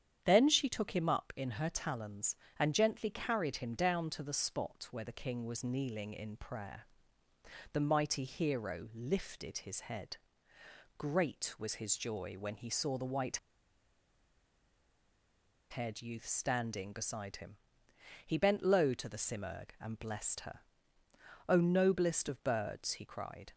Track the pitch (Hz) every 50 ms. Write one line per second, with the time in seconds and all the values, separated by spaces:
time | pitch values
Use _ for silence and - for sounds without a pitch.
0 | _ _ _ _ _ - 180 220 262 302 302 - - 247 - - 170 - - 180
1 | 165 165 143 - - _ - - 135 127 107 104 156 170 - - - 170 135 117
2 | 110 104 101 101 104 - - _ - - _ - 151 151 147 - 214 220 220 -
3 | - 208 - - - - 233 214 175 143 - - 127 117 117 - 175 180 175 170
4 | 165 156 - - 143 143 143 - - - _ 143 117 - - _ - - - 117
5 | 110 117 - - - 131 123 120 117 113 120 - - 123 127 135 139 127 110 107
6 | 104 104 104 - 104 107 107 - - - 127 110 101 95 - 104 - _ _ _
7 | _ _ _ _ _ _ _ _ _ - - - - - - 151 147 147 151 151
8 | 151 147 - 143 127 127 - - 170 147 139 120 107 95 85 85 - 113 113 113
9 | 120 131 185 190 - - - - - - - - - 98 95 - - - 117 104
10 | - - - - _ _ _ _ _ _ - - - - - - - _ _ -
11 | - 147 143 185 175 131 - _ - - - - 110 107 - - 113 101 - -
12 | - 120 110 98 90 92 98 95 101 104 107 - 117 117 - - - 147 131 123
13 | 131 127 131 135 131 - - - _ _ _ _ _ _ _ _ _ _ _ _
14 | _ _ _ _ _ _ _ _ _ _ _ _ _ _ _ _ _ _ _ _
15 | _ _ _ _ _ _ _ _ _ _ _ _ _ _ - 131 120 113 110 -
16 | 120 117 117 113 - - - - - 143 123 123 117 117 110 104 95 101 101 110
17 | 107 - - 110 101 101 - - - 95 104 - _ _ _ _ _ _ _ _
18 | - - - - - - 160 151 - 202 208 196 - 185 190 190 160 135 123 -
19 | - 117 - - - - 120 104 98 90 85 90 95 - - - - 110 113 -
20 | - 110 107 101 - - - - - - - - - _ _ _ _ _ _ _
21 | _ _ _ _ - - - - - - 185 180 175 175 180 185 190 190 190 180
22 | 175 170 165 - - - 135 - _ 131 117 110 104 - - - - - - -
23 | - - - - 98 - - - 98 - -